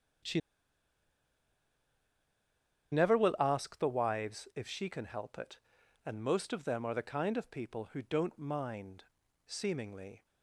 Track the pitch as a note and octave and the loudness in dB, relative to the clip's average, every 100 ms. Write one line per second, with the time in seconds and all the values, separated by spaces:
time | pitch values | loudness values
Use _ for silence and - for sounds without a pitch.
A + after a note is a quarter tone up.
0 | _ _ - D3 _ _ _ _ _ _ | _ _ -4 -4 _ _ _ _ _ _
1 | _ _ _ _ _ _ _ _ _ _ | _ _ _ _ _ _ _ _ _ _
2 | _ _ _ _ _ _ _ _ _ D3 | _ _ _ _ _ _ _ _ _ 4
3 | F3+ A3+ G3+ - C#3 C#3+ - - D3+ B2 | 6 8 6 6 4 4 0 0 2 4
4 | A#2 G#2+ G#2+ G#2 - - A#2+ - G3 - | 4 2 -2 -6 -10 -10 -8 -6 -4 -4
5 | G#2+ A2+ A2 - - - _ _ _ _ | -6 -6 -8 -10 -12 -12 _ _ _ _
6 | - G#2+ A#2+ F#3+ - G#3+ C#3 A#2 A#2 A#2 | -8 -4 0 0 0 -6 -2 -2 0 -2
7 | - C#3+ F3+ A3+ - C#3+ A2+ A#2 A2 C#3+ | -2 -2 0 -2 -6 -8 -6 -6 -6 -8
8 | A#2+ D3+ F3 - D3 D3 B2+ A2 F#2+ F#2+ | 0 0 0 -2 -4 -4 -4 -6 -10 -16
9 | _ _ _ _ _ - G3+ D#3 G#2 G2 | _ _ _ _ _ -4 -2 -2 -4 -8
10 | F#2+ G2+ _ _ | -12 -14 _ _